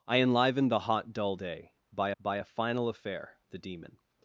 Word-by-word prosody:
I 120 - +4
enlivened 130 +1 +5
the 110 - +4
hot 115 +1 -1
dull 100 -4 -1
day 90 -3 -9 0.2
by 100 -1 0
by 100 -1 -2
a 100 - -4
final 120 +1 -1
affair 115 - -8
the - - -12
Demon. 90 -3 -13
115 Hz, 185 wpm, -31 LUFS, 100-120 Hz, 0.2 s, enlivened